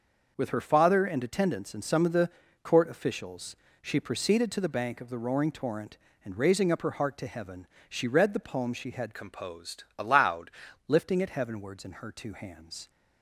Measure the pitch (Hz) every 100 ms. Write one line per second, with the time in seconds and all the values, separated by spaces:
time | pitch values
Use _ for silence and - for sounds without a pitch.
0 | _ _ _ - 131 127 - 156 170 196
1 | 196 147 120 - 190 104 98 107 - 160
2 | 175 175 175 _ _ _ - 165 165 127
3 | 131 - 92 90 - - _ _ - 147
4 | - 120 - 220 233 208 180 127 123 -
5 | 120 123 120 135 156 - 127 107 104 -
6 | _ _ 104 95 147 190 185 165 165 -
7 | 143 - 135 120 95 92 90 _ _ -
8 | 120 143 208 208 - 139 123 120 127 123
9 | 113 - 101 - 95 85 87 - - -
10 | 104 139 107 85 85 - - - - 151
11 | - 185 190 - 117 110 98 98 - -
12 | 110 - 117 92 101 85 82 - - _
13 | _ _